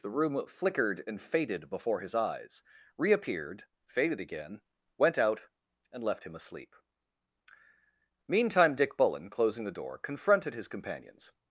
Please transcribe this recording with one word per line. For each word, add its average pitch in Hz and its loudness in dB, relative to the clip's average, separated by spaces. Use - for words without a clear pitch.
The 107 -6
room 139 0
flickered 123 -2
and 107 -8
faded 117 -2
before 98 -2
his 92 -8
eyes, 85 -4
reappeared, 104 0
faded 139 -2
again, 80 -10
went 156 4
out, 110 2
and 123 -10
left 104 -2
him 82 -12
asleep. - -14
Meantime 180 4
Dick 139 2
Bullen, 90 2
closing 113 2
the 101 -4
door, 67 -8
confronted 156 2
his 113 -10
companions. - -10